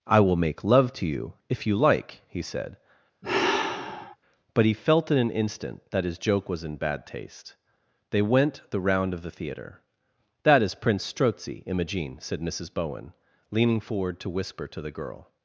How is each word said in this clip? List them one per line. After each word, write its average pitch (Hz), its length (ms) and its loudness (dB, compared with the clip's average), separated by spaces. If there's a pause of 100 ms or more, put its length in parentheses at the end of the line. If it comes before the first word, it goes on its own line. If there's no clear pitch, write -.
"I 110 120 8
will 95 160 6
make 82 280 0
love 123 300 6
to - 120 -6
you, 64 280 -4 (140)
if - 200 -4
you 104 100 2
like," 117 500 2
he 90 140 -8
said, - 360 -8 (1800)
but 113 100 4
he 110 80 4
felt 160 380 2
in 143 60 4
an 117 120 2
instant 98 640 -4
that 92 140 0
his 85 120 -4
joke 101 320 0
was 85 140 -4
in 76 120 -8
bad 73 300 -4
taste. - 480 -14 (560)
They 104 120 2
went 131 400 2 (100)
the 101 80 -2
round 95 340 2
of 85 80 -8
the 85 80 -8
theatre. - 520 -10 (600)
"That 139 220 6
is 95 100 0
Prince 104 300 0
Strozzi, - 640 -2
Imogene," 85 520 -2
said - 220 -6
Missus 82 280 -6
Bowen, 73 440 -6 (380)
leaning 113 300 2
forward 95 400 -4
to - 80 -6
whisper 85 400 -6
to - 120 -10
the 76 100 -8
girl. 67 380 -12 (160)